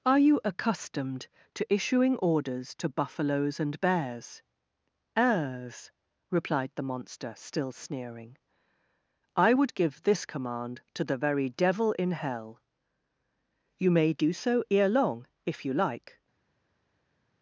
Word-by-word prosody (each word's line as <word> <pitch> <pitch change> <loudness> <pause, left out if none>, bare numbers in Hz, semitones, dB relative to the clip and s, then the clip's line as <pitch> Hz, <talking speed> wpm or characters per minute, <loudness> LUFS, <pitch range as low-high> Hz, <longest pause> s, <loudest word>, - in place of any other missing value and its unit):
Are 260 +1 +6
you 290 +1 +7
accustomed 155 - -3 0.3
to - - -5
issuing 255 +6 +3
orders 145 - -1
to 165 - -3
buffaloes 145 +1 -1
and 150 -1 -2
bears?" 160 -11 -1 0.7
ers 145 - 0 0.4
replied 145 -6 0
the 145 - -4
monster, 130 -2 -7
still 135 -5 -5
sneering." 120 -3 -10 1.0
I 225 - +7
would 275 +3 +4
give 160 -3 -1
this 205 0 +2
command 120 -3 -7
to 165 - -2
the 140 -3 -1
very 140 -1 0
Devil 185 - +2
in 180 0 -1
hell." 120 -9 -6 1.2
"You 185 - +3
may 160 -2 +5
do 155 +2 +1
so 240 +6 0
ere 200 -1 +5
long, 200 - +1 0.2
if 170 - -5
you 135 - -2
like." - - -2
155 Hz, 125 wpm, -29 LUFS, 130-195 Hz, 1.2 s, you